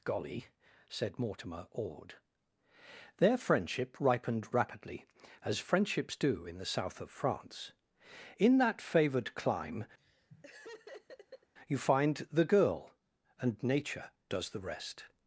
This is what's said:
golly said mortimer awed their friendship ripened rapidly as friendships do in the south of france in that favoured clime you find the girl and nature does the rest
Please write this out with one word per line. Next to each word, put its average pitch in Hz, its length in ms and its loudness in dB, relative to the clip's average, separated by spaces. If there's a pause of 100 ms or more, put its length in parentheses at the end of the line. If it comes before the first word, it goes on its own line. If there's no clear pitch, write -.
golly 92 420 -4 (440)
said - 300 -4
mortimer 92 520 -6
awed - 440 -8 (1000)
their 226 200 6
friendship 127 640 -2
ripened 123 540 0
rapidly - 520 -2 (380)
as 107 160 -2
friendships - 560 0
do 107 300 0
in 85 120 -10
the 92 80 -10
south - 360 -4
of - 100 -12
france - 640 -4 (640)
in 247 220 6
that 233 220 4
favoured 139 540 2
clime 87 520 -2 (1800)
you 139 120 -2
find 143 540 2
the 160 140 4
girl 139 460 4 (480)
and 120 240 -2
nature 139 480 -2 (180)
does 92 200 -2
the 107 100 -8
rest - 460 -10 (200)